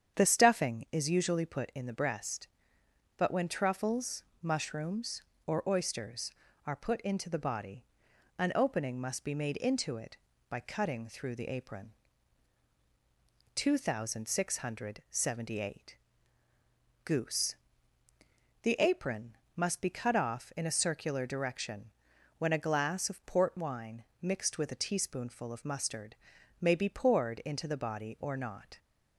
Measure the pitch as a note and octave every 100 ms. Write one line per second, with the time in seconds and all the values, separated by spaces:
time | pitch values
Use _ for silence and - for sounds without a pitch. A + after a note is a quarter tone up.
0 | _ - G3 - A#3 A#3 C3+ A2+ - E3
1 | D3 F3+ F3 E3+ E3 - B2 C#3 B2 A2+
2 | C#3+ G#2+ - - - _ _ _ _ _
3 | _ - F3 F3+ F3 - F#3+ F#3+ G#3+ A#3+
4 | B3 - _ _ E3 D#3 - D3+ D#3+ G#3
5 | A#3 - - _ - D#3 - F#3+ - -
6 | G#2 A#2 - _ - _ - C#3+ - A3+
7 | G3+ G3 F3 D#3+ C#3+ A2+ G2+ A#2 _ _
8 | _ _ _ - F3+ - C4+ F#3 C3+ B2
9 | B2+ B2+ - C#3+ D3 C#3+ B3+ C4 - A#2
10 | A2+ - _ _ _ A#2+ - - G3+ A#2+
11 | A2+ - C3 A#2+ - B2+ - G2+ G#2 -
12 | _ _ _ _ _ _ _ _ _ _
13 | _ _ _ _ _ - C#4+ C#4+ - A2+
14 | A2+ A2 A2 - F#3+ - B2 A2 G#2 G#2+
15 | _ - C#3+ A#2 A2+ A2 G2+ - - -
16 | _ _ _ _ _ _ _ _ _ _
17 | - D3 - - - - _ _ _ _
18 | _ _ _ _ _ _ A3+ - E4 F#4
19 | - G#2+ A#2 - _ - F3 - F#3 -
20 | A#3+ A#3 B2+ A#2+ - - E3 - F3 D#3
21 | D#3+ C#3 B2+ C3+ C3+ - - G#2 A2 _
22 | _ _ _ _ D#3+ D#3 D#3+ D3+ C#3+ F3+
23 | - F#3+ - F3+ F#3 F3+ D#3+ B2 A2+ A#2
24 | - _ F3+ F#3+ - - D3 - - G3+
25 | - C3+ A#2+ - A#2+ A#2 D3 C3+ - A2+
26 | G#2+ - - - - _ F3 F3 G3 -
27 | B3+ G#3 A#2 A2+ - C#3+ D3+ C#3+ A#2 G#2+
28 | A2 - C#3+ C3+ B2 G2 - - _ _
29 | _